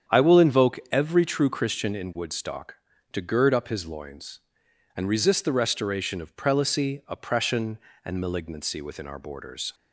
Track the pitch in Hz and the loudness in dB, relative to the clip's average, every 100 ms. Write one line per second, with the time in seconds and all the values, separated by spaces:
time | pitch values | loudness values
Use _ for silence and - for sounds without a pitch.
0 | _ 117 151 175 165 127 127 - - 131 | _ 4 8 8 8 6 4 2 -2 -2
1 | 151 175 170 - 143 139 113 - 104 101 | 2 2 0 0 0 2 -4 -2 -4 -4
2 | 92 87 82 - - 69 - - _ _ | -6 -6 -8 -8 -8 -10 -12 -20 _ _
3 | _ - 90 113 135 127 - 107 85 78 | _ -8 -2 2 4 2 -2 -8 -6 -12
4 | 73 73 - - _ _ _ _ _ - | -12 -16 -18 -20 _ _ _ _ _ -6
5 | 95 107 165 190 - 131 113 - 101 98 | -2 2 2 2 0 0 0 -2 -4 -4
6 | - 92 80 - 143 139 139 - 139 139 | -4 -8 -10 -4 0 0 0 -2 -4 -6
7 | - 95 - 120 - 120 110 110 _ _ | -12 -14 -4 -2 0 -2 -4 -8 _ _
8 | 92 92 90 87 82 78 - 80 73 - | -6 -4 -2 -4 -6 -10 -8 -8 -10 -10
9 | 73 71 71 69 64 64 - _ _ | -12 -12 -12 -12 -14 -12 -12 _ _